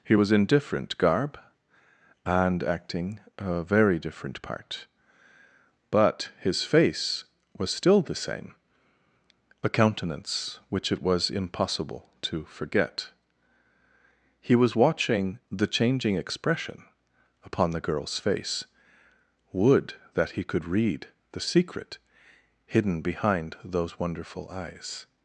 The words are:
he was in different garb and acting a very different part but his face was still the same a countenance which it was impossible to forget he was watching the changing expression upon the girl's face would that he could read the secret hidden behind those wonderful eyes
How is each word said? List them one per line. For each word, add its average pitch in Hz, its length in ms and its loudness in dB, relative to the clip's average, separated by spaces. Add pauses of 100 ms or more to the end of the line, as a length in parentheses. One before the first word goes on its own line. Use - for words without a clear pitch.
he 113 120 6
was 104 180 6
in 104 140 6
different 92 520 0
garb 95 400 2 (840)
and 92 380 2
acting 87 580 -4 (180)
a 87 260 -4
very 98 340 4
different 73 440 -8
part - 440 -12 (1040)
but 101 400 4 (100)
his - 240 -2
face - 600 2 (340)
was 95 120 -4
still 190 320 4
the - 140 -6
same - 380 -10 (1080)
a 107 60 0
countenance - 920 0 (100)
which 95 220 -2
it - 100 -2
was 90 300 2
impossible 92 760 -4 (140)
to 78 220 -6
forget - 680 -4 (1300)
he - 140 2
was 120 240 4
watching 110 600 2 (120)
the 101 160 0
changing 117 520 0
expression - 680 -6 (580)
upon - 280 0
the 82 100 -4
girl's 76 380 -4
face - 480 -4 (880)
would 98 400 4 (180)
that 85 200 0
he 98 120 -6
could 82 220 -4
read 92 400 -2 (260)
the - 80 -8
secret - 580 -2 (680)
hidden 101 340 0
behind 85 640 -2
those 90 340 -4
wonderful 85 520 -8
eyes 87 560 -12 (200)